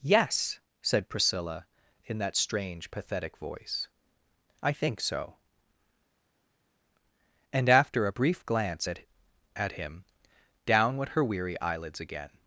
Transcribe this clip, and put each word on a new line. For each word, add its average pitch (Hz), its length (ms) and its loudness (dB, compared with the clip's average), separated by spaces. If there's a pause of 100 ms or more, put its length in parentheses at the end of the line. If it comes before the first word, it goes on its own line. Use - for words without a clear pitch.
"Yes," 175 580 2 (220)
said - 280 0
Priscilla 85 580 -2 (380)
in 110 120 -4
that 98 180 -4
strange 95 540 -2
pathetic 92 480 -6
voice, - 500 -8 (760)
"I 147 120 0
think 143 300 -4
so." - 360 -6 (2250)
And 127 160 4
after 127 380 6
a 98 40 2
brief 139 360 0
glance 101 420 0
at 87 140 -4 (560)
at 104 160 -4
him 82 320 -10 (640)
down 117 300 4
went 135 160 -6
her 156 120 2
weary 90 360 -2
eyelids 82 400 -4
again. 73 300 -10 (160)